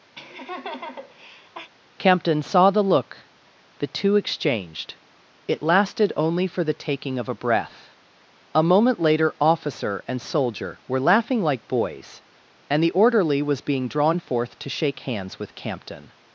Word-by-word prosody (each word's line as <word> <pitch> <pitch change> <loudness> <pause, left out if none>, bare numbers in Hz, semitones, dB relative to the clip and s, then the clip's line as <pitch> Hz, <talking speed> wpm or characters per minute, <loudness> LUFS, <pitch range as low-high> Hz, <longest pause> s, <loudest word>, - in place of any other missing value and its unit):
Campton 175 -5 +3
saw 185 +3 +6
the 210 +1 +2
look 195 - +1 0.6
the - - -3
two 200 0 0
exchanged: 110 - -2 0.5
it - - -2
lasted 195 +6 +3
only 165 +4 0
for 180 0 -3
the 155 -2 -1
taking 140 -3 -5
of 120 - -5
a - - -2
breath; - - -3 0.6
a 155 - +5
moment 200 +7 +4
later 155 -1 +3
officer 150 -10 0
and 125 +1 -4
soldier 125 -4 -3
were 130 0 -1
laughing 220 - +3
like 140 -8 -2
boys, - - -4 0.5
and 150 +3 +2
the 165 - +3
orderly 190 -9 +4
was 145 -2 -2
being 130 -3 -2
drawn 155 +5 +1
forth 120 -6 -4
to - - -9
shake 140 -2 -3
hands 100 -6 -6
with - - -10
Campton. - - -10
155 Hz, 140 wpm, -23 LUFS, 135-185 Hz, 0.6 s, saw